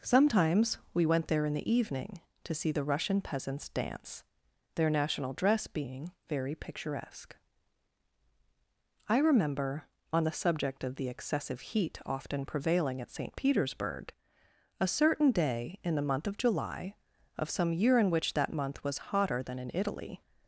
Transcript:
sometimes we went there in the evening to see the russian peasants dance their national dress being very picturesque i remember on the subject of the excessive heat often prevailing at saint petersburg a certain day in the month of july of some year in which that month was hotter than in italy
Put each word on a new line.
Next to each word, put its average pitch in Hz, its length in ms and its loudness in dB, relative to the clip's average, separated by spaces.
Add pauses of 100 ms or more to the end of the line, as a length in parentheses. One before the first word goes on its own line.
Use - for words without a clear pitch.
sometimes 220 760 4 (160)
we 175 100 4
went 165 220 4
there 151 180 2
in 151 80 0
the - 180 -2
evening 190 500 -2 (220)
to 160 120 -4
see 156 160 -2
the 147 120 0
russian 151 380 0
peasants - 480 -6
dance - 540 -6 (500)
their 160 160 2
national 143 440 0
dress 208 340 0
being 139 440 -6 (160)
very 139 280 -2
picturesque - 800 -8 (1700)
i 233 120 4
remember 151 680 2 (280)
on 165 100 4
the 160 80 2
subject 156 540 -2
of 131 100 -4
the 131 140 -4
excessive 123 500 -4
heat - 460 -2
often 139 400 -4
prevailing 143 560 0
at - 100 -10
saint - 240 -8
petersburg 104 760 -2 (680)
a 185 80 0
certain 302 460 4
day 135 500 0
in 165 140 0
the 147 40 0
month 143 260 -2
of 202 100 -4
july 165 580 -2 (420)
of - 120 -4
some 170 240 0
year 240 260 4
in 202 100 4
which 165 260 0
that - 180 0
month 143 320 -4
was - 240 -4
hotter 180 340 0
than 127 160 -6
in 127 140 -6
italy - 480 -6 (280)